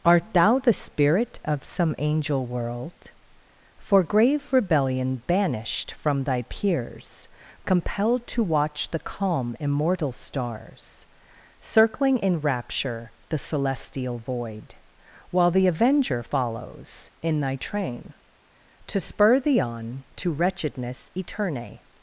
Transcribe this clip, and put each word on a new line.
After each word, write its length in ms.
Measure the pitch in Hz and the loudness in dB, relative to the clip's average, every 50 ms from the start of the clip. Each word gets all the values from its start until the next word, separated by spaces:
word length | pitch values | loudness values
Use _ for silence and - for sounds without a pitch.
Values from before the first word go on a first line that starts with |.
| - | 6
Art 300 | 170 175 170 170 - - | 6 4 4 2 2 2
thou 240 | 180 170 202 247 | 4 4 6 4
the 160 | 269 - - 185 | 4 4 2 2
Spirit 640 | - - - _ - 143 143 156 202 240 - - - - | 2 -2 -6 _ 2 4 4 4 2 0 -2 -6 -8 -4
of 180 | - 147 139 - | -2 -2 -2 -4
some 300 | - - - 175 160 147 - | -6 -2 0 0 0 2 0
Angel 440 | 151 151 151 156 147 - 147 135 127 | 0 0 0 0 0 0 -2 -2 -2
World, 680 | 120 123 123 117 117 120 120 123 170 - _ - - - - _ - - - _ _ _ _ _ _ _ | -2 -4 -4 -4 -4 -4 -6 -8 -10 -12 _ -20 -20 -20 -20 _ -20 -20 -20 _ _ _ _ _ _ _
For 240 | - - - 202 190 | -20 0 4 4 4
grave 500 | 175 - - 214 220 262 294 294 - - | 4 4 4 4 4 4 2 0 -2 2
rebellion 720 | - 262 208 175 165 143 135 131 131 131 127 127 131 123 - | 2 2 4 4 2 2 4 2 0 0 0 0 -2 -2 0
banished 640 | - 175 196 208 165 123 110 113 - - - - - | 0 2 2 2 0 0 -2 -4 -6 -6 -6 -8 -10
from 300 | - - - 151 143 139 | -12 -4 -2 0 0 0
thy 200 | 135 143 131 123 | 0 0 -2 -2
peers, 840 | 123 - - - - 202 175 135 117 - - - - - - - - - - - - - - - - | -2 -6 -6 -2 0 0 0 0 -2 -6 -10 -12 -12 -12 -12 -12 -14 -16 -18 -20 -20 -20 -20 -12 0
Compelled 580 | - 185 175 - - - - 202 226 247 247 240 | 2 2 2 2 0 -2 0 2 2 0 0 -2
to 140 | - - 240 | -4 -2 0
watch 480 | 220 175 160 147 147 156 - - - - | 0 2 2 2 0 0 -2 -6 -6 -4
the 100 | - 156 | -4 -6
calm, 560 | - - - - 196 190 175 139 120 120 117 - | -6 -8 -6 -2 0 0 0 0 0 -2 -4 -2
immortal 520 | 151 143 143 143 151 165 185 - 160 135 | -2 0 0 2 2 0 0 0 -2 -4
stars, 960 | 120 - - - - 139 123 120 113 - - - - - - - - - - _ _ _ - - - - - - _ _ | -4 -6 -12 -6 -4 -4 -4 -4 -6 -8 -12 -16 -14 -12 -12 -10 -10 -12 -16 _ _ _ -20 -20 -20 -20 -20 -20 _ _
Circling 580 | - - - 220 220 220 226 - 277 269 262 | -10 2 4 4 4 4 2 0 2 2 2
in 220 | - - 190 175 160 | 2 2 0 0 2
rapture 720 | 143 147 131 123 - - - - - 131 117 113 117 113 - _ _ _ | 0 0 -2 -2 -4 -6 -6 -4 -4 -4 -6 -6 -10 -14 -18 _ _ _
the 80 | - | -4
celestial 800 | 147 - - 160 143 139 135 135 131 - - - 139 127 127 120 | -4 -2 -2 -2 0 0 0 -2 -4 -8 -8 -6 -4 -4 -4 -6
void, 560 | 120 113 - 127 120 117 113 107 107 - - - - _ - _ _ _ - - - - - | -6 -6 -6 -4 -4 -4 -6 -8 -10 -12 -16 -20 -20 _ -20 _ _ _ -20 -20 -20 -14 -2
While 220 | - 180 175 175 | 2 4 4 4
the 160 | 165 190 190 | 4 6 4
avenger 560 | 185 165 160 226 262 285 294 254 - 135 120 | 4 4 4 4 4 4 4 2 2 -2 -4
follows 920 | 117 - - 135 127 117 113 110 107 - - 113 120 - - - - - _ _ | -2 -2 0 0 0 0 -2 -6 -8 -10 -14 -12 -12 -10 -10 -10 -12 -14 _ _
in 200 | - 165 156 151 | -2 0 0 0
thy 160 | 143 135 135 | 0 -2 -2
train 560 | 135 - - - 208 196 135 120 - - 170 - _ _ _ _ _ _ _ _ _ _ _ _ _ - | -4 -6 -6 -4 -4 -4 -4 -6 -8 -12 -16 -20 _ _ _ _ _ _ _ _ _ _ _ _ _ -14
To 140 | - - 196 | -4 -4 -2
spur 400 | - - - - 202 214 240 277 | -2 -2 0 2 4 4 4 4
thee 180 | 254 294 277 202 | 2 2 2 2
on 460 | 127 120 117 117 113 113 123 135 - _ - | 2 0 -4 -6 -8 -8 -8 -10 -12 _ -14
to 160 | - - 180 | -4 -4 -4
wretchedness 800 | 151 139 170 190 - - - 143 - 131 123 120 131 - - - _ | 0 0 0 -2 0 -2 -6 -4 -4 -4 -6 -6 -6 -8 -10 -8 _
eterne? 640 | 190 180 - - - 208 185 151 120 117 104 - - _ _ _ _ | -6 -8 -6 -6 -4 -4 -2 -2 -4 -6 -10 -14 -18 _ _ _ _